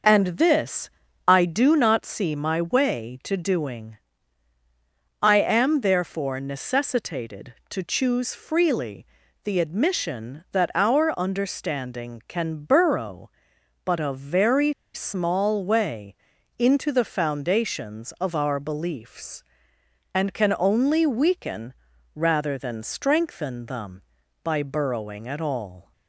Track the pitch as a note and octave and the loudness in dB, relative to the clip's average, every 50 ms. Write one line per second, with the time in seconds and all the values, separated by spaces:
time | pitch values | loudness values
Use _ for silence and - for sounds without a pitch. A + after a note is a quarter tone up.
0 | - G#3+ G#3+ G3+ G3 F3+ E3+ F#3+ D#4+ F4 C#4+ D#3+ A#2 - - - - - _ _ | 6 6 6 6 4 2 2 2 4 4 4 4 2 -4 -8 -12 -12 -14 _ _
1 | _ _ _ _ _ - F#3 F#3 F3+ F3 D#3 G#3 B3 C#4+ D#4+ D#4 B3+ A3 A3 - | _ _ _ _ _ 6 6 6 6 2 2 2 4 4 6 4 4 4 2 2
2 | - - - - G#3 D#3+ D3+ D3 D3 D#3 D#3+ E3 E3+ E3+ - B3+ C#4+ B3+ D#3 A#2+ | 0 -8 -6 -4 -2 -2 -2 -2 0 0 0 0 0 2 2 2 2 2 0 -4
3 | A2 A#2 B2+ B2 - - G3 F#3 E3 G3 F#3 E3+ D3+ C3+ B2 A2+ A2 A2 A2 _ | -6 -8 -12 -12 -6 -4 -4 -4 0 0 0 0 0 -4 -6 -8 -10 -14 -16 _
4 | _ _ _ _ _ _ _ _ _ _ _ _ _ _ _ _ _ _ _ _ | _ _ _ _ _ _ _ _ _ _ _ _ _ _ _ _ _ _ _ _
5 | _ _ _ _ - G#3+ G#3 G#3 - - F#3 A3+ B3+ C#4+ D#4 C#4+ A3 G3 F#3+ F3+ | _ _ _ _ 2 4 4 4 4 4 2 2 4 2 2 2 2 2 2 2
6 | F3 - - E3 C#3+ C3+ C3 C3 C#3 C#3 C#3 C#3 - - - C4+ C#4 - - A#3+ | 0 -2 -6 -4 -4 -2 -4 -4 -4 -6 -6 -8 -6 -2 -2 -2 0 0 -4 -4
7 | _ - E3+ C3+ A#2 A2+ G#2 G2 - B2 - _ _ _ - F#3+ F3+ - - - | _ -4 -8 -6 -8 -8 -10 -14 -14 -16 -18 _ _ _ -6 -6 -6 -4 -2 0
8 | C4 B3+ B3 B3 B3 - - - - - D4+ E4+ F4 E4 B3+ E3 B2+ A2 G2+ - | 0 0 0 0 -2 -4 -8 -12 -8 -2 0 2 2 2 2 0 -2 -6 -8 -12
9 | - _ _ _ _ _ _ _ _ G#3 G3 F3+ E3 D3+ E3 G3+ C4+ F4+ F4+ - | -16 _ _ _ _ _ _ _ _ -2 0 0 0 0 0 0 0 0 0 -2
10 | - F3 C3+ A2+ A2 A#2 C3 D3+ - _ - F#3+ F3+ - - E3+ G3 A3 B3+ D4 | -4 -4 -6 -6 -8 -10 -10 -12 -16 _ 0 0 0 2 2 2 2 4 4 2
11 | D#4 D#4+ - - F3+ F#3+ F#3+ G3 G3+ F#3 - - - F3 D3 C#3 B2+ B2 A#2+ B2 | 2 0 0 -2 -2 -2 -2 -2 -4 -6 -8 -6 -4 -4 -4 -4 -4 -6 -8 -8
12 | A#2+ A#2+ A#2+ A2+ _ - - F3 E3 E3 D#3+ D3+ D3 - B3+ E4 F#4 E4+ A#3 C#3+ | -8 -8 -10 -12 _ -6 -4 -2 -2 -2 -2 -6 0 2 4 4 4 2 0 0
13 | A#2 G#2 F#2 F2+ G2+ - _ _ _ _ _ _ _ _ _ _ _ F3+ F3 D#3+ | -4 -6 -10 -12 -16 -20 _ _ _ _ _ _ _ _ _ _ _ -2 -2 0
14 | D3+ C#3+ C3+ C3+ C3+ C#3 D#3+ F#3 G3+ A3+ B3+ C#4+ D4 D4 C#4+ _ _ _ - - | 0 -4 -4 -6 -8 -2 2 2 4 4 4 2 2 0 -2 _ _ _ -16 -14
15 | - - - F#3 F3 E3+ F3 F#3+ G3+ G#3 G#3+ G#3 F#3 F3+ G#3+ A3+ G#3 D#3 A#2+ G#2+ | -12 -6 -4 -2 -2 0 0 0 0 0 0 -2 0 0 0 0 0 -2 -4 -8
16 | G2+ G2+ - _ _ _ _ _ _ _ _ - A#3+ B3+ C#4 C#4 - D4+ B3 B3+ | -12 -16 -18 _ _ _ _ _ _ _ _ 2 4 4 4 4 2 0 0 0
17 | A3+ - - G3+ E3+ D#3 D3 D3 C#3 E3 F#3+ A3+ A#3 - - - A#2+ G#2 G#2 A2 | 0 0 -2 0 0 0 0 -2 0 0 2 2 0 -2 -4 -6 -8 -8 -8 -10
18 | A2+ - - _ F#3 F#3 D#3+ D#3 D3 D3 C#3+ C#3 C#3+ D#3 D#3 D3+ E3 F3+ D#3+ A#2+ | -10 -12 -6 _ -4 -2 0 0 0 0 0 -2 -2 -4 -4 -2 -4 -4 -4 -6
19 | A2+ - - - - - - - _ _ _ _ _ _ _ _ _ _ _ _ | -10 -16 -20 -18 -16 -16 -16 -18 _ _ _ _ _ _ _ _ _ _ _ _
20 | _ _ - F#3 G3 G3 - - G#3+ G3+ G3+ - F3+ G3 G#3 A3+ C4 C#4+ D#4 D#4+ | _ _ -2 0 0 0 2 2 2 2 2 2 2 2 4 4 2 2 4 4
21 | E4 D4+ A#3 A3 C#4+ F4 F4+ _ - C3 F#2+ G2+ A2+ B2 - _ _ _ _ _ | 2 2 2 2 2 2 2 _ -4 -8 -8 -8 -10 -12 -14 _ _ _ _ _
22 | _ _ _ D3+ D#3+ E3 D#3+ D3+ D3 D3+ C#3 B2+ - B2+ A#2 A2 A2 - - - | _ _ _ 0 0 2 2 2 0 -2 -4 -2 -4 -6 -6 -6 -8 -8 -10 -4
23 | - C4+ D4 E4 E4+ - - - D#3 C3+ B2 A#2+ A#2+ A2+ C3 A#2+ G#2 F#2+ F#2 F#2+ | 0 2 2 2 2 -2 -4 -8 -6 -6 -6 -8 -8 -6 -6 -6 -6 -8 -12 -16
24 | _ _ _ _ _ _ _ _ _ E3 D#3 D3+ C#3+ C#3 C3 D#3 D3 C3+ B2 A2+ | _ _ _ _ _ _ _ _ _ -2 0 0 -2 -2 -2 -2 0 0 -2 -2
25 | G#2+ G#2 G#2 G#2 A2+ A#2+ C#3 D3+ E3 D3+ C3+ A#2+ G#2+ F#2 F2+ F2+ - _ _ _ | -4 -6 -10 -10 -8 -8 -6 -4 -2 -2 -2 -2 -4 -8 -12 -16 -20 _ _ _
26 | _ | _